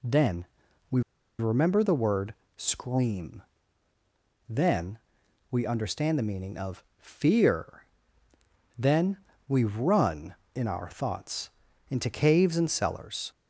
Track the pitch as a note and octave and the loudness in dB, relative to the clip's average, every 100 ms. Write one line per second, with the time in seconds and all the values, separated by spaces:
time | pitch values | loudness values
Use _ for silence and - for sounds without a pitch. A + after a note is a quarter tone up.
0 | A#2+ C#3+ C3 F2 E2+ _ _ _ _ C3 | 2 2 2 0 -8 _ _ _ _ 0
1 | - _ _ - A2+ A#2 E3 G3+ G#3 D3+ | 0 _ _ -4 0 2 2 2 2 2
2 | A2 G2 G2+ - _ - - - B2 B2+ | 2 2 -2 -10 _ -8 -6 -6 -2 0
3 | B2 G2 E2 - - _ _ _ _ _ | 0 -2 -8 -14 -20 _ _ _ _ _
4 | _ _ _ _ - A2+ F3+ F#2+ F2 A2 | _ _ _ _ -8 0 0 0 -4 -12
5 | _ _ _ _ _ B2 A#2 A#2 G#2+ - | _ _ _ _ _ -2 -2 -2 -4 -2
6 | D#3 D#3 A2 F#2+ F#2+ F2 F#2+ F2+ _ _ | -2 0 -2 -4 -8 -8 -8 -8 _ _
7 | - - D3 A3+ E3 E2 - - _ _ | -20 0 2 4 4 2 -6 -20 _ _
8 | _ _ _ _ _ _ _ - C3 D#3 | _ _ _ _ _ _ _ -2 2 2
9 | F#3 F#3+ _ _ - C3+ A2 G#2 C#3 G3+ | 2 -2 _ _ -2 2 2 0 2 4
10 | A2 D#2 E2+ - _ C3 A2+ F2+ F#2 - | 2 0 -12 -16 _ -4 -4 -4 -8 -6
11 | B2+ F#2 - - - _ _ _ _ C3 | -6 -6 -8 -12 -12 _ _ _ _ -4
12 | B2 - D3+ D#3+ F#3 E3 E3 - F2 - | -4 2 4 6 4 2 -2 0 -2 -4
13 | G#2+ - - _ | -10 -12 -12 _